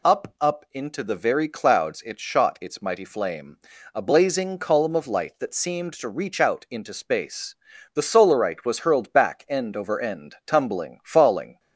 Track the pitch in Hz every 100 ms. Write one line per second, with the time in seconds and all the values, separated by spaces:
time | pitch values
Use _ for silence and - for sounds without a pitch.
0 | 165 196 - _ 147 147 _ 135 143 -
1 | 110 95 113 139 156 - 143 104 80 -
2 | 113 107 - 147 110 - 92 - 98 90
3 | 95 107 95 80 71 - _ - - 107
4 | 95 151 185 175 185 185 - 151 160 165
5 | 147 98 82 _ 127 - 175 175 175 -
6 | 120 110 196 - 139 92 - 117 104 98
7 | - 113 73 - - _ _ - _ -
8 | - 226 202 135 98 82 120 113 165 143
9 | 104 139 104 - - 139 117 101 98 104
10 | 120 87 73 - - 156 127 95 73 -
11 | - 160 135 92 60 - _